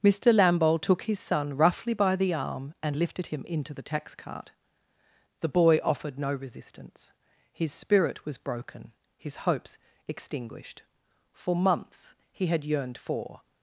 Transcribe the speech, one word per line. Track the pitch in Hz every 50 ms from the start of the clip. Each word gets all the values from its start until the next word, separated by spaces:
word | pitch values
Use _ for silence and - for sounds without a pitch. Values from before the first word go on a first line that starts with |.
| -
Mister | 202 196 - - 247 220
Lambole | 214 185 175 175 165 160 160 165 160
took | - - 185 - -
his | - 214 -
son | - - 175 151 147 147 139
roughly | 131 156 175 - - - 233 226
by | 208 202 185 190
the | 175 190 185 170
arm | 147 135 143 139 131 135 143 - _
and | - 151 143
lifted | 143 170 160 - - -
him | - 156 135 -
into | - 170 156 139 - 143
the | -
tax | 127 - 147 151 - - -
cart. | - - - - - - - _ _ _ _ _ _ _ _ _ _ _ _ _ _ _ _ _ _
The | - 151
boy | - 180 170 165 160 156 -
offered | - 143 - - 147 127
no | 135 143 139 143
resistance. | 131 135 127 113 131 - - - - - - _ - - - _ _ _ _ _ _ _ _
His | _ - 170 151 -
spirit | - - _ 208 196 175 156 - - _
was | 151 139
broken, | - _ 143 123 120 120 - - 117 117 120 _ _ _ _ _
his | _ - 151 -
hopes | - - 185 156 123 _ - - _ _ _ _ _ _
extinguished. | - 160 - - - - 135 120 113 104 101 110 - - - _ _ _ _ _ _ _ _ _ _ _
For | _ - 185 175
months | 175 185 196 175 123 - _ - - - - - _ _ _
he | _ - 196
had | 160 170 160 143
yearned | 151 151 143 131 127 120
for | - - - 147 117 104 - - - _ _ _ _